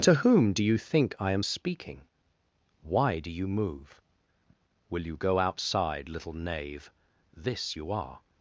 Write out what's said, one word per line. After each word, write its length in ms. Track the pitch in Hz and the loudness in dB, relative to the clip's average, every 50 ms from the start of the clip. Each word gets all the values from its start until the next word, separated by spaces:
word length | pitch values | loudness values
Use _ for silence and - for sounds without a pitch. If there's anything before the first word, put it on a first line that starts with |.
To 140 | - 180 165 | 8 6 6
whom 360 | 139 - 247 247 190 117 104 | 8 6 6 8 8 6 4
do 120 | 90 107 104 | 4 2 2
you 160 | 107 113 107 | 2 2 2
think 340 | - - - 160 135 98 - - | 0 0 2 2 2 2 -2 -2
I 120 | 101 95 | -2 0
am 120 | 95 101 | 0 0
speaking? 640 | 98 - - - _ 185 175 - - - 69 67 69 _ _ _ _ _ _ _ _ _ _ _ _ _ _ _ | -2 -4 -6 -6 _ -8 -8 -8 -12 -14 -14 -16 -18 _ _ _ _ _ _ _ _ _ _ _ _ _ _ _
Why 380 | - 78 85 113 139 131 90 80 | -8 0 0 2 2 2 0 -2
do 100 | 73 82 | -6 -8
you 200 | 82 87 95 95 | -6 -4 -4 -2
move? 520 | 98 107 107 92 76 69 69 - - - _ _ _ _ _ _ _ _ _ _ - _ _ _ _ _ _ _ | -2 -2 -2 -2 -4 -10 -16 -20 -20 -20 _ _ _ _ _ _ _ _ _ _ -20 _ _ _ _ _ _ _
Will 160 | 85 87 82 | -6 -6 -4
you 120 | 82 80 | -6 -6
go 220 | 73 - 95 95 92 | -2 0 2 2 4
outside, 680 | 92 92 - - - - - 101 90 80 76 71 67 | 2 0 -2 -4 -6 -2 0 0 0 0 -4 -6 -8
little 240 | 76 80 82 - 85 | -10 -10 -10 -10 -10
knave 580 | 78 80 85 87 85 78 73 71 73 73 - - _ _ _ _ _ _ _ _ _ | -8 -8 -6 -6 -6 -6 -8 -10 -12 -14 -16 -20 _ _ _ _ _ _ _ _ _
this 420 | 82 80 127 117 - - - - | -8 -6 -6 -6 -6 -8 -10 -8
you 160 | 78 76 85 | -8 -6 -4
are! 280 | 104 107 73 64 65 - _ _ _ _ | -4 -4 -4 -8 -12 -18 _ _ _ _